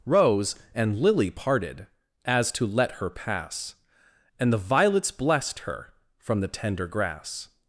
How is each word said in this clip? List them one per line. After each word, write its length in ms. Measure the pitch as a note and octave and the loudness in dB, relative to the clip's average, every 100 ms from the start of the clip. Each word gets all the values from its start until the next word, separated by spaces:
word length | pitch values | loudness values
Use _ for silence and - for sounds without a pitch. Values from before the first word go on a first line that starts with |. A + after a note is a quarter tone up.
Rose 500 | - F#3+ D#3 G2+ G2+ - - | 4 4 6 4 0 -6 -8
and 260 | A#2 A2 G#2 | -2 0 2
lily 300 | F3+ G#3 F#2+ | 2 4 0
parted 560 | - - C3 E2+ C2 - _ _ _ - | -2 -2 -2 -2 -12 -18 _ _ _ 0
As 260 | B2 A#2 | 0 0
to 140 | - A2+ | -2 0
let 260 | A2 B2 | 2 0
her 180 | - F#2 | -2 -8
pass, 640 | - - F#2+ D#2 - - - _ _ _ _ _ _ | -6 -6 -6 -6 -12 -12 -16 _ _ _ _ _ _
And 140 | B2 | 0
the 60 | A2+ | 0
violets 540 | F#2+ C3+ G3+ G3 - | 2 4 4 2 -2
blessed 480 | - C3+ D3+ - - | -4 0 0 -2 -10
her 340 | - C2+ - _ _ _ | -10 -10 -12 _ _ _
From 220 | - G#2+ | -2 -2
the 80 | G2 | -2
tender 400 | - A2 F#2 F2 | -4 -4 -2 -4
grass. 640 | G#2+ F#2 D2+ - - - _ | -2 -2 -4 -12 -14 -14 _